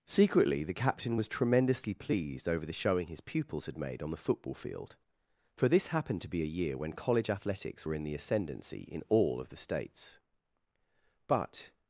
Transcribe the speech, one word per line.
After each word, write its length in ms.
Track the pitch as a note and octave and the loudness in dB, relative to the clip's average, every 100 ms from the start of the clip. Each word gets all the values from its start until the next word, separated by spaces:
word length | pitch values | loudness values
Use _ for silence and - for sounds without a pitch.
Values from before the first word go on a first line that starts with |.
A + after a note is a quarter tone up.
Secretly 580 | - - G3+ F3+ - C#2+ | 2 6 6 6 4 2
the 100 | D#2 | -2
captain 440 | E2+ C3 - A#2+ | 0 0 0 -2
was 120 | A#2 G#2+ | 0 -2
tremendously 640 | - A#2+ B2 C3 B2 G#2+ | 0 4 4 4 2 -2
pleased 560 | F#2+ - G#2+ D2 C2 - | -6 -2 -2 0 -4 -2
over 160 | E2 | -2
the 80 | D#2 | -2
showing 360 | D#2+ G#2+ F#2 E2 | 0 2 2 -2
his 120 | D#2 | -10
pupils 460 | - D#3 D3+ D#2 - | -6 -4 -4 -6 -6
had 100 | D2 | -6
made 240 | C#2 B1+ | -6 -6
on 100 | D#2 | -6
the 60 | D#2+ | -4
football 380 | - - - | -2 -2 -2
field, 420 | - - G1+ - - _ _ _ _ _ - | -8 -8 -8 -12 -16 _ _ _ _ _ 0
for 100 | B2+ | 4
this 220 | F3 - | 4 2
happened 320 | E3 - G2 | -4 -2 -4
to 80 | - | -2
be 120 | F2 | -2
a 140 | D#2 | -2
year 220 | E2 D#2+ C2 | -2 -2 -2
when 160 | D#2 | -6
college 360 | D#2+ - A#2+ A2 | -4 2 2 2
athletics 580 | G2+ G2+ F#2+ - - | -2 -2 -4 -6 -8
were 100 | D#2 | -4
in 100 | D#2 | -4
the 100 | D2+ | -2
ascendancy 680 | D2 - A2 F2+ A1 G1+ G1+ | -4 0 0 0 -6 -8 -10
in 200 | G1+ D#2+ - | -8 -10 2
all 320 | A2 E2 B1 | 4 4 0
of 80 | C2 | -6
the 80 | C2+ | -12
States. 640 | - D2+ G1+ - - - _ _ _ _ _ _ _ _ _ _ - | -4 -4 -4 -12 -14 -16 _ _ _ _ _ _ _ _ _ _ 0
But 440 | B2 D2+ - - _ | 0 2 -8 -12 _